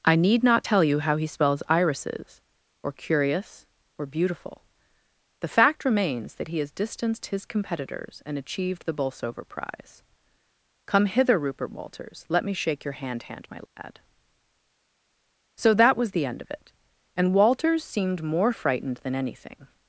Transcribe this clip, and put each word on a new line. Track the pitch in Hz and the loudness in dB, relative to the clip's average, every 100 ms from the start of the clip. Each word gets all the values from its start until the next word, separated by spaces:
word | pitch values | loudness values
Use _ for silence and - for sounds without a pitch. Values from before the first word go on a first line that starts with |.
I | - | 4
need | 165 180 233 | 4 4 4
not | 240 233 | 4 4
tell | - 208 | 4 2
you | 156 147 | 4 2
how | 151 156 | 0 0
he | 156 | -2
spells | - 143 143 - | 2 2 2 2
'irises,' | 165 180 139 - - - - _ _ _ _ | 2 2 0 -8 -10 -12 -20 _ _ _ _
or | 143 | -10
'curious,' | - - 156 139 160 - - _ _ _ - | -10 -2 2 2 0 -4 -20 _ _ _ -12
or | 143 | -8
'beautiful.' | 151 180 175 - - _ _ _ _ _ _ _ _ | -2 -2 -2 -10 -18 _ _ _ _ _ _ _ _
The | 165 | -2
fact | - 247 311 | 4 4 4
remains | 269 208 180 120 110 - | 0 2 0 -2 -6 -8
that | 156 | -6
he | 160 | -4
has | 147 | -4
distanced | - 214 - 226 226 - | -4 -6 -2 -4 -4 -6
his | 196 - | -6 -4
competitors | 208 202 160 135 - 50 - - | -4 -4 -6 -6 -8 -10 -14 -8
and | 143 | -8
achieved | 135 - 185 180 | -6 -4 -4 -4
the | - | -4
'Bolsover' | 151 135 - 120 - | -2 -4 -2 -8 -8
prize. | - - - - - - _ _ _ _ _ _ _ _ - | -10 -10 -10 -12 -20 -20 _ _ _ _ _ _ _ _ 0
Come | 202 202 | 2 2
hither, | 233 254 190 | 2 2 2
Rupert | 143 - 127 | 0 -4 -8
Walters. | - - - - - - | -8 -12 -12 -16 -16 -2
Let | 170 | -2
me | - | 0
shake | 190 - 147 | -2 -2 -2
your | 143 135 | -6 -6
hand | 131 120 | -6 -8
hand, | - - - | -8 -16 -14
my | - | -16
lad!" | - - - - _ _ _ _ _ _ _ _ _ _ _ _ _ _ _ - | -16 -16 -18 -18 _ _ _ _ _ _ _ _ _ _ _ _ _ _ _ 2
So | 226 | 4
that | 208 233 233 | 6 6 4
was | 233 | -2
the | 180 | -2
end | 135 - | -2 -6
of | - | -10
it, | - _ _ _ _ _ - | -12 _ _ _ _ _ -2
and | 180 | 2
Walters | 190 214 254 330 330 | 4 4 4 0 0
seemed | - 214 185 180 | -2 -4 -2 -4
more | 156 160 220 | -2 0 0
frightened | 233 143 127 135 123 | 0 -2 -2 -4 -6
than | 131 | -4
anything. | 131 131 - - - 139 _ | -4 -4 -8 -18 -20 -20 _